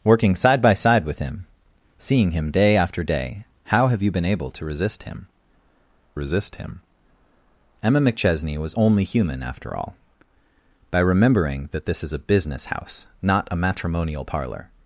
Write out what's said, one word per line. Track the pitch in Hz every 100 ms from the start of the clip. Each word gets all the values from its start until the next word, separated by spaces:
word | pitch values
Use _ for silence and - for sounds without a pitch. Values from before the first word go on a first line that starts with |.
"Working | 107 113 104
side | 92 131 135
by | 117
side | 95 113 117
with | 76 -
him, | 69 78 - _ _ _ _ _
seeing | - 135 92
him | 80 78
day | 85 104
after | 104 87 -
day, | 80 73 65 101 - _
how | - 110 127
have | 113
you | 101
been | 92
able | 85 98 65
to | -
resist | 80 76 98 -
him | - - - _ _ _ _ _ _ _ _ -
resist | 71 90 - -
him?" | - 87 _ _ _ _ _ _ _ _ _ _
Emma | 107 147
McChesney | 135 113 98 80 80 73
was | 80
only | - 110 104
human, | 92 123 90 65
after | 62 - -
all. | 50 50 - _ _ _ _ _ _ _ _ _
"By | 90
remembering | 90 92 123 110 76 69 71
that | 78 -
this | 85
is | 76
a | 76
business | - 98 78 65 -
house, | - - - - _
not | 95 98 -
a | 85
matrimonial | 92 - 87 85 80 73
parlor." | - 76 64 50 - _